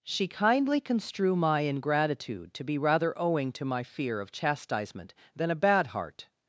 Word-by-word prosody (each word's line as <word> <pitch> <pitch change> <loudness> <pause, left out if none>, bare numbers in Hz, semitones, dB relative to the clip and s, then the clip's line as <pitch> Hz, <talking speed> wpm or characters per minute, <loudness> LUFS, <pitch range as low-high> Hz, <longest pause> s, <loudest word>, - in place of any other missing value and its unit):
She 195 - -1
kindly 255 +10 +3
construe 200 -7 0
my 155 -3 +3
ingratitude 140 - -1
to - - -9
be 150 -1 -2
rather 160 +3 +2
owing 160 -7 0
to 145 - -7
my 125 -2 -2
fear 120 -5 -4
of 100 - -12
chastisement, 105 - -4 0.2
than 165 +1 -1
a 170 - +1
bad 195 +1 +4
heart. - - -9
150 Hz, 165 wpm, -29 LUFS, 135-185 Hz, 0.2 s, bad